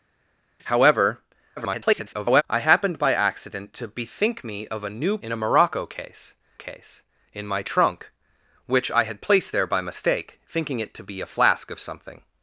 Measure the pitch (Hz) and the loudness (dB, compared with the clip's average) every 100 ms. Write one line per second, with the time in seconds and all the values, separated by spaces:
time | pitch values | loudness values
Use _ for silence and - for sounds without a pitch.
0 | _ _ _ _ _ _ - 120 139 120 | _ _ _ _ _ _ -2 6 6 6
1 | 101 123 _ _ _ - 110 101 156 214 | 2 2 _ _ _ -8 -6 -2 2 2
2 | 107 107 104 131 - 117 151 175 196 165 | 0 -4 4 4 4 -2 4 2 2 0
3 | 139 98 101 - 101 98 101 - 113 123 | 0 2 0 -2 -10 -10 -10 -10 -8 -8
4 | 117 - 220 - 117 104 104 110 101 107 | -10 -2 -2 -2 -8 -8 -6 -6 -6 -4
5 | 165 214 113 113 110 139 170 110 85 - | -4 -2 -4 -2 2 4 4 0 -6 -10
6 | 85 - - _ _ - - 87 - - | -12 -14 -18 _ _ -16 -14 -14 -18 -20
7 | _ _ _ 104 104 98 98 185 151 90 | _ _ _ -12 -6 -4 -2 2 2 0
8 | - _ _ _ _ _ - 127 - 117 | -18 _ _ _ _ _ -2 0 2 -2
9 | 113 104 - 196 - 104 92 95 90 - | -2 -6 2 2 2 -2 0 -2 -4 -4
10 | - 117 - _ _ 165 151 123 107 - | -2 -2 -4 _ _ -6 -4 -4 -6 -10
11 | 101 95 90 - 120 90 - 85 - 80 | -12 -8 -8 2 2 2 -6 -10 -10 -12
12 | - 82 _ _ | -14 -18 _ _